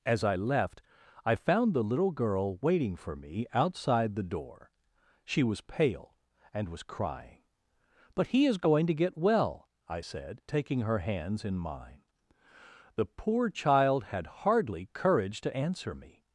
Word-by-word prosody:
As 115 -1 +2
I 100 -2 +3
left, 110 0 0 0.4
I - - +3
found 225 -2 +3
the 120 - +2
little 125 - +2
girl 100 - -1
waiting 145 - +1
for 80 - -9
me 75 +11 -7
outside 120 - +2
the 110 - -2
door. 90 - -9 0.5
She - - +1
was 110 -5 0
pale - - -1 0.4
and 105 -3 -4
was 85 -1 -11
crying. - - -8 0.7
"But - - +1
he 265 +4 +5
is 255 -7 +3
going 160 -2 +4
to 170 - +3
get 170 +2 0
well," 205 +6 +2 0.2
I - - -6
said, - - -10
taking 145 -3 -1
her 110 -1 0
hands 105 +2 -4
in 95 -3 -3
mine. 70 -7 -10 0.9
The - - 0
poor 230 +2 0
child 135 -4 +4
had 95 -5 -6
hardly 195 - 0
courage 110 - +2
to - - -4
answer 150 - -3
me. 65 0 -20
115 Hz, 160 wpm, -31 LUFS, -, 0.9 s, he